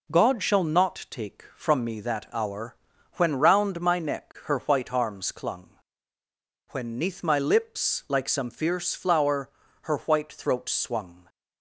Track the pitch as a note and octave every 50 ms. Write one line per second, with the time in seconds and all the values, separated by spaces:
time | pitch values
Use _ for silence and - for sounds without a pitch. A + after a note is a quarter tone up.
0 | _ - C#3+ E3 G#3 B3+ C4 G#3+ - - G#3 G3 F3 D#3 D#3 F3 F#3+ F3 - -
1 | - _ - C3 G#2+ G2+ _ - - - - - - - D3+ C3+ A#2 A#2 A2+ G#2+
2 | G2+ A#2+ A2+ G#2+ - - - A2+ A2 G#2 G2 G2+ A2+ A#2 - _ _ _ _ _
3 | _ _ _ - F3 E3 D3 C3 C#3+ E3 F#3+ G#3 G#3 G3+ F3+ E3 F3 F3 F3 F3+
4 | E3 D3+ B2+ - _ _ - - - - D3 B2+ - - C#3+ C3+ A#2+ - B2+ B2+
5 | A#2+ A2 G2+ G2 F#2 - - - - A2 F#2+ F2+ F2+ - _ _ _ _ _ _
6 | _ _ _ _ _ _ _ _ _ _ _ _ _ _ - C3+ A#2+ A#2 A2+ A#2+
7 | D#3 F#3+ - - - E3 D3 C#3+ C#3 D3 F#3 A3+ A3 - _ - - - - -
8 | _ _ C#3 C#3 C3 - - C#3+ B2+ A#2+ - - D#3 E3 F3+ F3+ F3 - - -
9 | - F3+ E3+ D#3+ D3 C#3+ C#3+ C#3+ C3+ _ _ _ _ _ _ _ - - D3+ -
10 | - - D#3 D#3 D3+ - - - - D3 B2+ B2 - - - - - - A#2+ A2+
11 | F#2+ F2 F2 F2+ - _ _ _ _ _ _ _